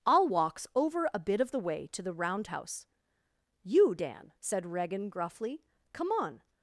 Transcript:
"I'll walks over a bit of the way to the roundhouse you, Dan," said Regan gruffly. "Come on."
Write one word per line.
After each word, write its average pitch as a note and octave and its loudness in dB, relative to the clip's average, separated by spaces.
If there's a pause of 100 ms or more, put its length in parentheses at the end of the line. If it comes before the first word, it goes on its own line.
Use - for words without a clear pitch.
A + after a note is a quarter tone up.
"I'll E4+ 6
walks E3+ 0
over D#4 2
a G#3 -4
bit G3 0
of B3+ 0
the C4+ -2
way D#3 -4
to - -12
the F3+ -6
roundhouse E3+ -6 (760)
you, C4+ 6
Dan," C#3+ -8
said F#3 -4
Regan F3+ -4
gruffly. A3 -6 (300)
"Come F4+ -4
on." F3+ -2 (220)